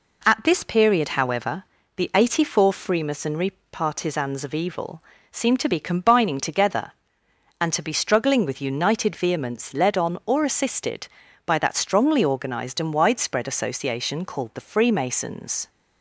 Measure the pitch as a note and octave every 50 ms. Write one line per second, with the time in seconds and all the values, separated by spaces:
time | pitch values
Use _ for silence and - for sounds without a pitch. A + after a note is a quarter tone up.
0 | _ _ _ _ - A3 A3+ - - D4+ F4 - - - - A3+ G#3+ G#3+ G3+ E3
1 | D3 - - C#3 C3 B2 B2 A#2+ - B2 C#3 F#3+ - _ _ _ _ _ _ -
2 | F3+ - - F#3+ A#3 A#3 - - D4+ - - A3 G3 G3 F#3+ - - - F#3 E3+
3 | D#3 D3 D3 - - D#3 D3+ D#3+ F3+ G3 _ _ _ _ - - E3 D#3 D3 -
4 | - D#3+ - D#3 C#3+ C#3 C#3 C3+ C#3+ C3+ D3 D#3 E3+ F3+ D#3+ - - - - E3
5 | _ - _ _ _ _ - - - A#3 B3+ B3 - C#4 F3+ D#3 - - F3 F3+
6 | F3+ A3+ A#3+ B3 A#3 F#3 C#3 C3+ - - D3+ - G3+ G3+ - A2 - - _ _
7 | _ _ _ _ _ _ _ _ _ _ _ _ E3+ E3+ - - D3 D#3+ D#3 -
8 | - - G#3+ A3+ G#3+ C#4 C#4 B3+ F#3+ C#3 C3 - C#3 C3+ C3+ C#3+ E3+ G3 A3+ G#3+
9 | - G#3+ E3 - - F3+ F3+ D#3+ C3+ B2 A#2+ - - - - C#3 F3 G3+ G3+ F#3+
10 | E3+ E3+ F3 - _ - B3 D4+ D4+ C4+ - - C#4+ B3+ - - - A#2 A2+ -
11 | - - _ - - - _ _ _ - E3 D#3 D3+ - - - - - - G3+
12 | B3 D4+ D#4 C#4 F#3 C#3+ C3+ C3 - C3 B2 A#2 A#2+ B2+ - - E3 D#3+ D3+ D3+
13 | E3 G3+ B3+ - - - - B2+ A#2 - - - A2+ A2+ B2 - - C3+ A#2 A#2+
14 | - - C#3+ D#3 F#3 - - C#3+ B2 A2 _ C3 - - - G#3+ A#3 A#3+ A3 D#3+
15 | C3 B2 - - - A#2 - - - - - - - _ _ _ _ _ _ _